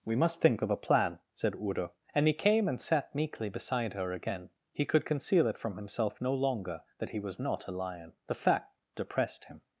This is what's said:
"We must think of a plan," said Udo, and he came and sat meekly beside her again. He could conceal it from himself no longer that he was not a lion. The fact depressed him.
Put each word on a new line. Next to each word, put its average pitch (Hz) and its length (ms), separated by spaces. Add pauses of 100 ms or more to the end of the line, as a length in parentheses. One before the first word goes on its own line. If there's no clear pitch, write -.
"We 113 120
must 156 260
think 127 200
of 107 100
a 101 60
plan," 98 420 (140)
said 104 220
Udo, 95 360 (240)
and 151 100
he 156 80
came 208 340
and 131 140
sat - 320
meekly 127 360
beside 113 440
her 92 180
again. 92 380 (240)
He 143 120
could - 200
conceal 151 420
it 107 100
from 98 180
himself 104 440
no 127 140
longer 117 480 (160)
that - 140
he 107 80
was 101 180
not 127 300
a - 40
lion. 90 420 (140)
The 139 60
fact - 400 (220)
depressed - 500
him. - 160 (200)